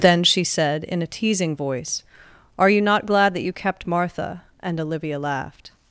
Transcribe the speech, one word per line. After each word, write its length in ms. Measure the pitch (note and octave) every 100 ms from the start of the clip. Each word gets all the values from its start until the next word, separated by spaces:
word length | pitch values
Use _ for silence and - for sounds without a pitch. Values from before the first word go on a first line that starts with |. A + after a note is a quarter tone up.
Then 220 | F3+ F3
she 200 | F3 -
said, 400 | F3 - D3+ D3+
in 180 | E3 F3
a 40 | D#3+
teasing 480 | - A3 F#3+ E3
voice, 460 | D3 C#3 B2+ D#3 - - - - - _ -
"Are 140 | F#3+
you 100 | G#3
not 240 | G#3 G#3
glad 300 | G#3+ G3+ G3+
that 80 | F3
you 100 | F3
kept 320 | - G3 -
Martha?" 560 | - F3 F3 - - F3 _ _
and 200 | F#3 E3
Olivia 400 | D#3 D#3 D#3 C#3+
laughed. 540 | C#3+ C#3 - - - _ _